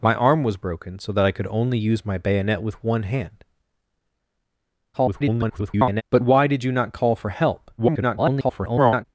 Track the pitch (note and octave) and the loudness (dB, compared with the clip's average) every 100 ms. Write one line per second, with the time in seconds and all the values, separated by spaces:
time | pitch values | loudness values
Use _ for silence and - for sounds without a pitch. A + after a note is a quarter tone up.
0 | A2+ A2+ B2+ D#3+ B2 G2 F#2 E2 F#2+ F#2 | 2 2 2 2 0 -2 -6 -6 -10 -10
1 | - G2+ G2 - F#2+ A2 B2 A#2+ G#2+ A2 | -4 2 2 0 -4 -2 0 0 0 0
2 | G#2 F#2+ G2 G2 G2 G#2+ G#2+ - A2+ A2+ | -2 -4 0 0 0 -2 -4 -6 -4 -2
3 | G2 C3 F2+ - _ _ _ _ _ _ | -2 -6 -6 -14 _ _ _ _ _ _
4 | _ _ _ _ _ _ _ _ _ - | _ _ _ _ _ _ _ _ _ -2
5 | B2+ - B2 A2+ A2+ - G#2 G2+ B2+ G#2+ | -2 0 -2 0 -2 -2 -4 0 0 0
6 | - B2 A#2+ C3 C#3+ C#3 B2+ B2+ A2+ - | 0 0 4 4 4 0 0 -2 -4 -2
7 | A#2+ A2+ G#2 - D#3 G2+ - - A2+ D#3 | -2 0 -4 0 -2 -2 -10 0 0 2
8 | B2+ A2+ B2+ C#3 B2+ - F#2+ A#2+ B2+ B2 | -2 0 0 0 -2 -4 -4 2 4 2
9 | - | -2